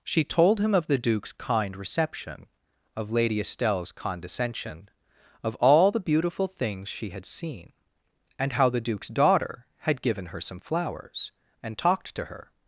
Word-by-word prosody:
She 160 Hz, -, +2 dB
told 180 Hz, +8 st, +4 dB
him 215 Hz, +1 st, +2 dB
of 175 Hz, -5 st, +3 dB
the 140 Hz, -, +3 dB
duke's 115 Hz, -4 st, -1 dB
kind 110 Hz, -6 st, -2 dB
reception, 155 Hz, -, -2 dB, 0.5 s
of 110 Hz, -1 st, -6 dB
Lady 115 Hz, -2 st, +2 dB
Estelle's 100 Hz, -4 st, 0 dB
condescension, 90 Hz, 0 st, -4 dB, 0.5 s
of 115 Hz, 0 st, -3 dB
all 150 Hz, +10 st, +7 dB
the 225 Hz, +2 st, -1 dB
beautiful 175 Hz, +3 st, +1 dB
things 105 Hz, -, -5 dB
she 105 Hz, -4 st, -6 dB
had 95 Hz, +1 st, -10 dB
seen, 150 Hz, -, -1 dB, 0.7 s
and 135 Hz, 0 st, -1 dB
how 130 Hz, -1 st, +5 dB
the 120 Hz, -1 st, -1 dB
duke's 115 Hz, -3 st, -4 dB
daughter 120 Hz, -, +3 dB
had 150 Hz, -5 st, -1 dB
given 105 Hz, -7 st, -2 dB
her 85 Hz, -, -9 dB
some 90 Hz, 0 st, -5 dB
flowers, 170 Hz, -, -4 dB, 0.3 s
and 110 Hz, -1 st, -8 dB
talked 180 Hz, +2 st, +1 dB
to -, -, -5 dB
her. -, -, -14 dB
120 Hz, 160 wpm, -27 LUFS, 105-160 Hz, 0.7 s, all